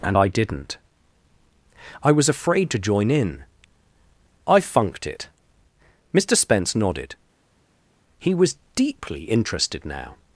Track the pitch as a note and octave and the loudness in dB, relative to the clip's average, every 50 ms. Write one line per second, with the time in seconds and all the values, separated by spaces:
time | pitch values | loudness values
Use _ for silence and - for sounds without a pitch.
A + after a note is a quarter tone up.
0 | - G2 G2 F#2+ G2 G2 F#2+ A#2 A2 - - C#2 C#2 - - - _ _ _ _ | -2 2 2 4 2 2 2 -2 -2 -2 -6 -10 -10 -14 -16 -18 _ _ _ _
1 | _ _ _ _ _ _ _ _ _ _ _ _ _ _ _ - - - - - | _ _ _ _ _ _ _ _ _ _ _ _ _ _ _ -20 -20 -20 -20 -2
2 | - D3 D3+ D3+ C#3+ D3+ C#3 - - E3+ F3 F#3+ F#3+ - - A2 F#2 G#2+ G2+ G#2 | 2 2 4 4 2 2 0 0 0 0 2 2 0 0 -2 -4 0 0 2 2
3 | G#2 A2+ C#3+ D3+ A#2 F2 C#2 C2+ C#2+ _ _ _ _ _ _ _ _ _ _ _ | 2 2 2 0 0 -2 -4 -10 -16 _ _ _ _ _ _ _ _ _ _ _
4 | _ _ _ _ _ _ _ _ _ - F#3 G3+ F3 - - C3 A2 F2 - - | _ _ _ _ _ _ _ _ _ 4 4 4 4 2 0 2 2 0 -4 -8
5 | - D2+ - - - - _ _ _ _ _ _ _ _ _ _ _ _ _ _ | -10 -10 -10 -10 -14 -16 _ _ _ _ _ _ _ _ _ _ _ _ _ _
6 | _ _ - F#3 G3+ - - - - - A#2 G2+ F2 - - A2+ G#2+ F#2+ D#2+ C#2 | _ _ 0 0 2 2 0 0 2 2 2 0 0 -2 -2 0 0 0 -2 -4
7 | B1 - - _ _ _ _ _ _ _ _ _ _ _ _ _ _ _ _ _ | -10 -12 -16 _ _ _ _ _ _ _ _ _ _ _ _ _ _ _ _ _
8 | _ _ _ _ - F3 F#3+ E3 F#3 E3 - _ _ _ _ - C4 D4 C#4+ _ | _ _ _ _ -4 -2 2 2 2 2 2 _ _ _ _ -2 -2 -2 -2 _
9 | - - D#2+ C#2 - - A2 A#2 G#2+ - - D#2 - - - D2+ - D#2 C#2+ C#2 | -10 -10 -10 -10 -4 0 0 0 2 0 -2 -4 -4 -4 -6 -10 -10 -10 -10 -10
10 | B1+ B1 - _ _ _ _ | -12 -14 -18 _ _ _ _